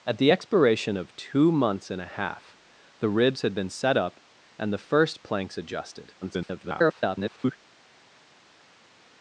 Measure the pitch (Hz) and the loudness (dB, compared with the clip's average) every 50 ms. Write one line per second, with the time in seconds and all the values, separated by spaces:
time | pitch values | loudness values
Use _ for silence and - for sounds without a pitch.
0 | _ 123 117 107 131 143 175 185 - _ - 190 147 120 113 107 - 117 101 95 | _ -4 0 4 4 4 4 4 0 _ 2 4 6 6 4 2 0 -4 -4 -4
1 | 85 - _ - - - - 139 151 170 170 147 127 110 98 95 - - 98 92 | -4 -8 _ -20 -18 -2 2 4 4 4 4 4 2 2 0 -2 -6 -10 -10 -10
2 | 90 - - - 101 87 - - - - - _ _ _ _ _ - _ _ _ | -10 -10 -6 -6 -6 -6 -6 -10 -16 -20 -20 _ _ _ _ _ -20 _ _ _
3 | - 107 101 110 120 131 135 - - 113 98 101 95 92 - - - 131 139 120 | -2 0 2 4 4 2 2 0 -2 -2 -2 -2 -6 -6 -6 -2 0 2 2 2
4 | 90 90 - - _ _ _ _ _ _ _ - 110 104 101 98 - - 143 147 | 0 -2 -6 -12 _ _ _ _ _ _ _ -6 -4 -4 -4 -4 -4 0 2 2
5 | 160 156 - - - - 110 98 95 92 - 98 85 82 90 78 - - - - | 2 2 -2 -14 -6 -4 -4 -4 -4 -6 -8 -12 -10 -8 -8 -8 -8 -10 -16 -18
6 | - - - _ 95 92 - 90 87 - 92 - - - 76 - 165 156 - - | -20 -20 -14 _ -10 -6 -6 -6 -6 -6 -10 -10 -8 -8 -2 0 0 0 0 -2
7 | - 101 95 98 95 110 - - - - - _ _ _ _ _ _ _ _ _ | -4 -4 -2 -4 -6 -8 -6 -4 -4 -4 -4 _ _ _ _ _ _ _ _ _
8 | _ _ _ _ _ _ _ _ _ _ _ _ _ _ _ _ _ _ _ _ | _ _ _ _ _ _ _ _ _ _ _ _ _ _ _ _ _ _ _ _
9 | _ _ _ _ | _ _ _ _